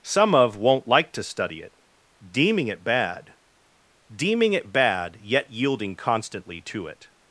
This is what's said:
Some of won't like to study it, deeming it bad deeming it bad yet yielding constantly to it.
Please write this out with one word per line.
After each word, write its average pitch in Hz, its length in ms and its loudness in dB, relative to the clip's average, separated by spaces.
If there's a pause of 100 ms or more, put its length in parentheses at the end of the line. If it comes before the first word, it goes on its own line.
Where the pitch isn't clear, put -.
Some 202 320 4
of 120 220 6
won't 123 300 2
like 139 260 4
to 110 100 -8
study 80 380 -8
it, - 120 -18 (580)
deeming 160 360 0
it 101 160 -8
bad 113 520 -4 (800)
deeming 220 380 0
it 104 200 -4
bad 92 480 0
yet 117 280 -2
yielding 110 460 -4
constantly 101 680 -6
to 92 260 -10
it. - 220 -18 (200)